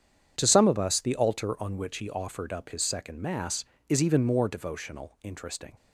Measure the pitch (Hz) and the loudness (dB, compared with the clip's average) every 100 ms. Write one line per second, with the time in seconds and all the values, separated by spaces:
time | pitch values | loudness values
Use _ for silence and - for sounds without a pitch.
0 | _ _ _ - 127 196 208 110 95 - | _ _ _ -2 6 8 8 4 0 0
1 | 123 120 110 107 107 - 101 95 92 - | -2 2 2 2 -4 -4 -6 -4 -6 -6
2 | 104 92 92 - 82 90 - 82 - 92 | -8 -6 -8 -8 -8 -8 -8 -4 -4 -4
3 | - 78 107 160 87 - - _ _ 139 | -8 -8 -6 -4 -4 -6 -8 _ _ 2
4 | 165 151 120 123 113 95 87 78 - 73 | 4 4 4 2 0 -2 -8 -8 -10 -12
5 | 71 _ 101 92 85 - - - _ | -14 _ -12 -10 -10 -12 -14 -18 _